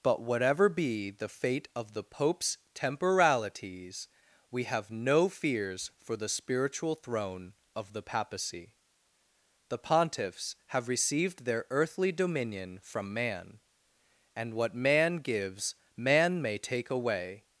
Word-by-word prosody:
But - - +3
whatever 125 - +5
be 115 - -2
the 105 +1 -7
fate 130 +4 -2
of 115 -3 -7
the 105 -1 -6
Pope's 155 +4 0 0.2
temporalities, 105 - +2 0.4
we 125 0 -2
have 110 -2 -3
no 140 - +4
fears 110 - -2
for 115 - -6
the 110 -1 -5
spiritual 135 - -1
throne 100 -10 -6 0.2
of 110 -2 -8
the 105 - -7
Papacy. 85 0 -5 0.9
The - - -4
Pontiffs 165 0 +1
have 125 -1 -2
received 145 +5 +2
their 120 -2 -1
earthly 160 +7 +2
dominion 115 - -3
from 100 0 -7
man, 105 -3 -3 0.8
and 115 0 -6
what 115 +1 -1
man 150 +7 +5
gives 100 - -3 0.2
man 160 +8 +5
may 105 -7 -1
take 120 +3 -4
away. 110 -6 -2
120 Hz, 125 wpm, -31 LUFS, 105-150 Hz, 0.9 s, whatever